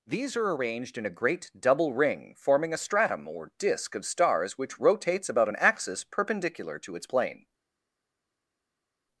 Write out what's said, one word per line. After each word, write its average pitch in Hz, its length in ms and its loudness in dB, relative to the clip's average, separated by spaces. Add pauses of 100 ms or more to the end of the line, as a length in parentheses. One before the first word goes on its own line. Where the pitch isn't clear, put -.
These 220 280 -6
are 220 160 -2
arranged 123 460 -4
in 110 80 -6
a 98 60 -2
great 123 460 -2
double 135 360 6
ring, 107 420 0
forming 151 380 2
a 151 40 -4
stratum 147 500 0
or 80 320 -10
disk - 340 -2
of 101 100 -6
stars 98 540 0
which 131 220 -8
rotates 185 500 2
about 113 200 4
an 104 100 -4
axis 196 480 0
perpendicular 170 760 -4
to 85 160 -12
its 87 100 -10
plane. 95 440 -2 (1700)